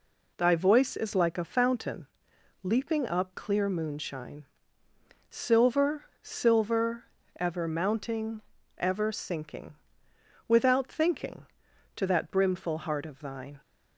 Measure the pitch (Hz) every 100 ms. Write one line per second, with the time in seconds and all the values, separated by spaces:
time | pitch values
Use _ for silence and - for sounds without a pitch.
0 | _ _ _ - 175 165 185 233 269 -
1 | 214 190 170 - 170 - 254 254 - -
2 | 143 _ _ _ _ _ 185 240 - 302
3 | 277 180 185 - - 208 202 175 160 147
4 | - 139 123 147 139 _ _ _ _ _
5 | _ _ _ - - 226 247 269 285 302
6 | - _ - - 233 226 214 226 233 233
7 | _ _ _ - 175 170 165 160 190 220
8 | - 226 220 220 _ _ _ - 185 190
9 | 214 214 - 160 151 - 156 147 _ _
10 | _ _ _ - - 233 254 262 262 -
11 | 330 311 - - 139 _ _ _ _ -
12 | 180 175 - 185 190 185 170 160 160 151
13 | 156 135 143 135 131 143 _ _ _